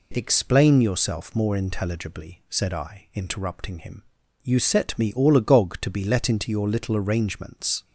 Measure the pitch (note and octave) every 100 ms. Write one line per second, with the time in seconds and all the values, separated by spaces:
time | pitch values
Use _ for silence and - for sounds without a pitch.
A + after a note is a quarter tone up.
0 | _ A#2+ A#2 - - C3 D3+ C#3 A2 F2+
1 | - E2 - A2 G#2+ G2+ F#2+ - F2 E2+
2 | F2+ F2+ D#2+ F2 _ - F#2 E2+ D2+ G2+
3 | _ G#2 F#2 - F#2 - - F2 F#2+ -
4 | _ _ _ _ - B2 - G3+ - -
5 | A2 B2 C#3+ C#3 G#2+ C3 F2+ - - G2+
6 | F#2+ A#2+ - G#2+ - G#2+ G#2 A2 - G#2+
7 | G2 A2+ G#2 - - - - - _